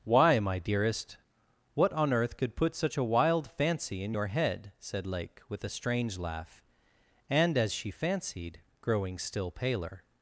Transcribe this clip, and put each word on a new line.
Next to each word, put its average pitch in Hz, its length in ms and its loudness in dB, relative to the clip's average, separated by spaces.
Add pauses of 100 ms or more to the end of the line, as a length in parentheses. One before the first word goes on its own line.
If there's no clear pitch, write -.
'Why, 131 360 6
my 98 200 0
dearest, 104 580 0 (560)
what 175 200 4
on 151 180 2
earth 120 260 2
could 123 180 -2
put 160 200 0
such - 220 -2
a 139 60 0
wild 139 480 2
fancy 143 520 -2
in 107 100 -4
your 104 180 -2
head?' 101 520 -2
said 95 260 -6
Lake, 90 440 -6
with 101 140 -6
a 101 60 -6
strange 120 480 -4
laugh, 82 440 -8 (680)
and, 156 280 2
as 110 160 2
she - 180 -6
fancied, 156 720 -6 (180)
growing 98 380 0
still 92 340 -4
paler. 104 520 -4 (180)